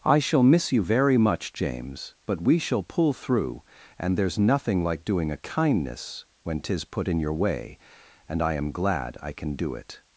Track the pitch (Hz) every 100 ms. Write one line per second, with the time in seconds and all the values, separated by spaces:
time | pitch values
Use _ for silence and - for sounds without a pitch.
0 | - 147 - 139 127 170 - 123 87 117
1 | 139 127 110 85 - - 80 62 64 67
2 | - _ - 90 92 165 - 117 87 -
3 | 160 131 - 123 67 58 _ - - -
4 | 90 92 95 107 104 139 - 92 85 80
5 | - 92 80 73 - - 160 107 67 60
6 | - - - _ - 78 - 90 - -
7 | 92 85 76 78 101 67 57 - - -
8 | - - - 82 80 76 73 87 95 82
9 | 60 - 73 - 76 71 80 60 - -
10 | _